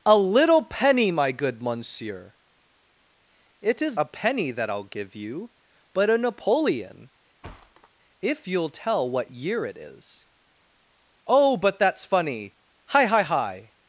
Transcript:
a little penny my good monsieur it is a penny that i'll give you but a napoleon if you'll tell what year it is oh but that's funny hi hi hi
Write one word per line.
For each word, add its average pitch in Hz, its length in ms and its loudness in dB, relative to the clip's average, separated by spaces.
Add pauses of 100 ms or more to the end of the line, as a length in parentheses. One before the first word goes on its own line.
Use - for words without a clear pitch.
a 214 120 8
little 269 460 4
penny 247 480 2
my 147 200 0
good 123 300 -4
monsieur 110 720 -8 (1300)
it 226 200 -2
is 294 180 -2
a 151 80 0
penny 208 460 -4
that 113 200 -4
i'll 101 120 -4
give 98 320 -10
you 120 380 -10 (420)
but 202 160 2
a 226 80 4
napoleon 208 920 -2 (1120)
if - 260 -4
you'll 175 220 -2
tell 160 400 -4
what 123 220 -4
year 151 340 -6
it 95 120 -10
is - 500 -16 (960)
oh 269 320 4
but 196 220 0
that's 190 260 0
funny 135 520 -4 (280)
hi 269 200 4
hi 208 180 2
hi 113 500 -4 (160)